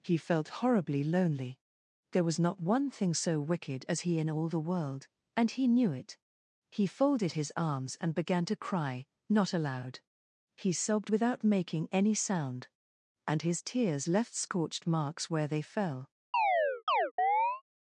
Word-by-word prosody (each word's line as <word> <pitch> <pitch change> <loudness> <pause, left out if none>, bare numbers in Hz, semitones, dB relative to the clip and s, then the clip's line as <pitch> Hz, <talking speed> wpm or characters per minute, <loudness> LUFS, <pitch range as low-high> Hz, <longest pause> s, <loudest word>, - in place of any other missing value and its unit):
He 170 - +2
felt 160 +3 -2
horribly 185 - +2
lonely. 150 -6 0 0.5
There 185 - +3
was 165 -1 0
not 175 +3 +1
one 230 +11 +2
thing 200 -9 -1
so 160 0 +1
wicked 145 -4 -4
as 170 -2 0
he 170 -2 0
in 155 0 -1
all 155 +2 -1
the 165 0 -1
world, 155 -5 -4 0.3
and 230 -1 +3
he 260 +1 0
knew 235 -4 +5
it. 130 -2 -9 0.5
He 205 -2 +1
folded 250 - +2
his 155 -2 -3
arms 140 -6 -2
and 165 -4 -2
began 175 +1 +1
to 215 - -1
cry 140 -8 -4 0.2
not 210 -4 +4
aloud; 130 -7 -3 0.6
he 190 - 0
sobbed 210 +4 0
without 235 +4 +2
making 185 -6 +1
any 200 +2 +4
sound, 145 -12 -2 0.6
and 150 +1 0
his 170 +1 0
tears 190 - -1
left 205 +8 +1
scorched 165 -3 -2
marks 160 -3 -1
where 155 -3 0
they 155 0 -2
fell. 150 -7 -4
170 Hz, 155 wpm, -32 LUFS, 150-200 Hz, 0.6 s, knew